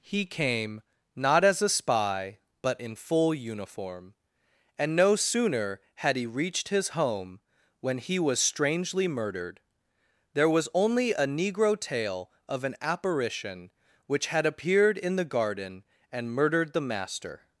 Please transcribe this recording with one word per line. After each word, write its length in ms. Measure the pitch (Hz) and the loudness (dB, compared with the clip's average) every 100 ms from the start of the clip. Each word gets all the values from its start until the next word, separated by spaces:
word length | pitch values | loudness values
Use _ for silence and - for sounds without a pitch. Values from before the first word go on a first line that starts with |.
He 240 | - 202 | -4 -4
came, 560 | 185 - 139 117 107 107 _ _ _ | -4 -2 0 0 -4 -8 _ _ _
not 280 | - 135 160 | -2 4 6
as 180 | 196 185 | 6 4
a 80 | 208 | 0
spy, 720 | - - 113 101 95 95 104 _ _ | 0 2 2 2 -2 -6 -12 _ _
but 180 | 127 123 | -4 -4
in 140 | 120 | -8
full 380 | 110 - 165 160 | -12 0 2 2
uniform. 840 | 156 113 107 95 - 95 90 92 _ _ _ _ _ _ - | 0 -6 -8 -10 -10 -10 -10 -16 _ _ _ _ _ _ -4
And 180 | 147 | 0
no 200 | 165 196 | 6 6
sooner 640 | 208 - 233 233 123 101 98 _ | 6 2 2 2 0 -2 -8 _
had 200 | - 147 | -2 -2
he 100 | 131 | 0
reached 440 | 120 120 180 - - | -2 -2 -2 -2 -2
his 200 | 202 185 | -2 -2
home 500 | 156 139 101 92 92 _ _ _ _ | 0 0 0 -6 -14 _ _ _ _
when 180 | 127 127 | -4 -4
he 180 | - 185 | -2 0
was 220 | 156 123 | 2 2
strangely 680 | - - 147 165 180 185 185 | 0 0 0 0 -2 0 0
murdered. 540 | 131 107 92 87 - _ _ _ _ _ _ _ | -2 -4 -6 -8 -12 _ _ _ _ _ _ _
There 160 | 147 160 | 2 4
was 200 | 160 151 | 4 2
only 380 | 180 214 240 247 | 2 2 2 0
a 140 | - | 0
negro 540 | 139 143 196 196 214 208 | 0 0 -2 2 2 2
tale 520 | - 123 107 92 90 _ - | -2 -4 -2 -6 -10 _ -8
of 140 | 135 | -4
an 120 | 131 - | -4 -4
apparition 920 | 151 175 190 156 117 - 104 90 87 _ _ _ - | -4 -2 0 0 -2 -4 -8 -10 -16 _ _ _ -2
which 200 | 139 - | -2 0
had 180 | 160 | 0
appeared 520 | 156 151 151 196 208 190 | 0 -2 0 4 4 2
in 180 | 180 | -2
the 100 | 185 | -2
garden 580 | 160 127 107 98 95 92 _ _ _ | 0 0 0 -2 -8 -12 _ _ _
and 220 | 127 120 | -8 -4
murdered 400 | 120 151 165 160 | 0 2 2 0
the 80 | 160 | -2
master. 600 | 135 104 95 - 90 69 _ _ | -2 -4 -6 -8 -10 -14 _ _